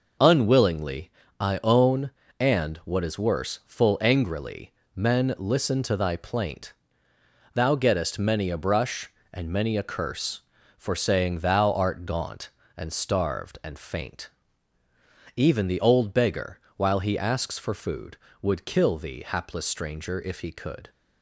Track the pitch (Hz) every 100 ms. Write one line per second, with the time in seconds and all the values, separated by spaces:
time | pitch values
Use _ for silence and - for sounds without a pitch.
0 | _ _ 143 165 107 131 101 80 76 69
1 | 85 _ _ _ 98 98 110 120 127 131
2 | 139 _ _ _ 135 101 76 80 - 90
3 | 85 87 110 76 - - _ - 113 101
4 | 110 135 104 78 64 50 - _ _ 92
5 | 113 123 131 - 98 135 - 135 127 101
6 | 95 85 - - 87 65 - _ _ _
7 | _ _ _ _ _ 120 123 147 123 92
8 | 82 - 104 107 95 85 92 104 127 -
9 | - _ _ - 82 95 110 107 - -
10 | 76 - - - _ _ _ _ - 92
11 | - 95 90 85 90 95 104 98 92 -
12 | 87 82 80 52 - _ _ - 85 -
13 | - 95 80 55 50 - 80 78 - 87
14 | 65 - - _ _ _ _ _ _ _
15 | _ _ - - 143 117 92 92 113 127
16 | 107 123 117 78 50 - _ - 95 98
17 | 101 101 101 127 - - - 107 - 76
18 | 52 - _ _ 98 95 - - 160 80
19 | 78 64 - 90 - 85 - - 78 80
20 | 87 92 92 87 85 - 85 - - _
21 | _ _